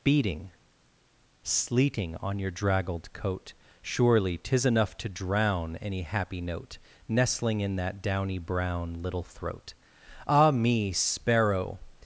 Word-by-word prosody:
Beating, 100 - +2 0.9
sleeting 120 -9 +1
on 100 +1 -4
your 95 -1 -3
draggled 95 -2 -2
coat! 95 -1 -6 0.3
Surely, 110 -7 +3
'tis 125 +10 0
enough 110 -8 +3
to 115 - -6
drown 95 -3 -1
Any 95 -1 -5
happy 90 +2 -4
note 85 -1 -8 0.3
Nestling 120 -2 +2
in 100 -1 -2
that 95 +2 -4
downy 95 -1 -2
brown 85 -1 -4
Little 90 -1 -4
throat. 90 - -10 0.5
Ah 150 +2 +7
me, 115 -6 +2
sparrow! 100 -1 +2
95 Hz, 120 wpm, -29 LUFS, 90-115 Hz, 0.9 s, Ah